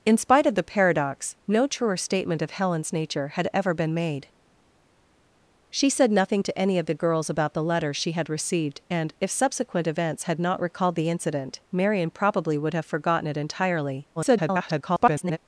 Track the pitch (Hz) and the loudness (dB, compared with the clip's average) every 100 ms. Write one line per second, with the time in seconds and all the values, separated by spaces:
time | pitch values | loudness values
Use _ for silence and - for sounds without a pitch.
0 | - 220 - 185 277 190 165 208 190 156 | 4 2 6 6 6 0 -2 2 4 4
1 | 143 135 - - - 214 277 - 233 180 | 0 -4 -10 -8 0 2 2 0 0 0
2 | - 190 - 160 156 - 190 165 151 165 | -2 -2 0 -2 -4 -2 0 0 -2 -4
3 | 156 151 139 - 180 190 190 165 160 165 | -4 -4 -4 -4 -2 0 0 0 0 0
4 | 170 139 - _ _ _ _ _ _ _ | -2 -4 -10 _ _ _ _ _ _ _
5 | _ _ _ _ _ _ _ - 277 - | _ _ _ _ _ _ _ 0 0 4
6 | 254 202 190 202 - - 190 185 160 151 | 4 4 2 0 -2 -2 0 0 0 0
7 | 170 160 156 160 151 165 160 170 151 143 | 0 0 -2 -2 -2 -2 0 0 -2 -2
8 | 175 165 156 156 - 175 147 - _ 175 | -4 -4 -4 -4 -2 -2 -2 -6 _ -4
9 | 156 _ 196 - 269 - 247 180 165 156 | -4 _ -4 0 -2 -2 -4 -2 -2 -2
10 | 165 151 - 160 175 190 175 - 180 170 | -4 -4 -4 -2 -2 -2 -4 0 0 0
11 | 160 170 170 147 135 - _ 180 196 208 | -2 -2 -4 -4 -8 -12 _ 0 2 2
12 | 165 - 208 185 165 147 156 165 - 160 | -2 0 0 0 0 0 0 -2 -4 -2
13 | 175 165 160 147 147 - 185 170 143 135 | 0 0 0 -4 -6 -2 0 0 -2 -6
14 | - 165 156 233 160 185 - 156 - 175 | -8 -2 2 4 4 0 0 -4 0 4
15 | 180 147 180 160 | 4 4 -2 -4